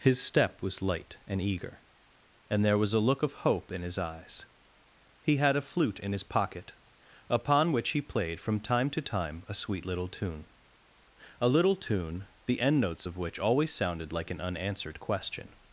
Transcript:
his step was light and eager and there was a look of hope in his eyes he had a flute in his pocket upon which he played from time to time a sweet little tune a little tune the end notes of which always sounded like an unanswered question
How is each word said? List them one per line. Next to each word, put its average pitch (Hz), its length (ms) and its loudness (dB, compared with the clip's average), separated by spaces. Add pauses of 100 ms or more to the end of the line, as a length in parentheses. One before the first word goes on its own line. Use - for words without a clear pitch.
his 127 180 6
step - 440 2
was - 180 -4
light 90 360 -2 (100)
and 98 120 0
eager 92 420 -2 (680)
and 104 160 4
there 104 140 6
was 104 120 2
a 110 160 4
look 135 140 2
of - 240 -4
hope 104 260 2
in 90 120 -6
his 87 160 -4
eyes 82 480 -8 (720)
he 147 180 2
had 139 180 4
a 143 60 2
flute 139 380 0
in 101 120 -4
his 101 120 -2
pocket - 480 -2 (580)
upon 143 420 4
which 120 200 0
he 147 100 0
played 85 380 -2
from 107 200 0
time 123 300 0
to 151 120 -4
time 85 460 -4
a 104 60 -6
sweet 95 320 -4
little 90 220 -2
tune 87 380 -6 (960)
a 120 80 2
little 175 280 4
tune 92 500 -2 (220)
the 123 120 0
end 143 220 4
notes 87 260 -2
of 87 120 -6
which 85 240 -4
always 127 320 2
sounded 82 400 -2
like 85 180 -4
an 82 80 -6
unanswered 90 600 -6
question - 520 -6 (200)